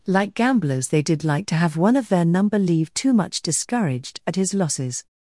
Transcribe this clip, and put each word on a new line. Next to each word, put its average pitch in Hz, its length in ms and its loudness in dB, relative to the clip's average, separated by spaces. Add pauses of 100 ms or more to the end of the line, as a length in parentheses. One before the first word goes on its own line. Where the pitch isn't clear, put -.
Like 196 260 0
gamblers 175 540 0
they 151 160 2
did 156 240 -2
like 156 220 0
to 165 100 -2
have 165 200 2
one 202 200 4
of 254 120 -2
their 175 160 2
number 190 340 2
leave 170 360 0
too 269 180 0
much 208 300 0
discouraged 156 840 -4
at 170 80 -4
his 190 180 0
losses. 139 500 -4 (280)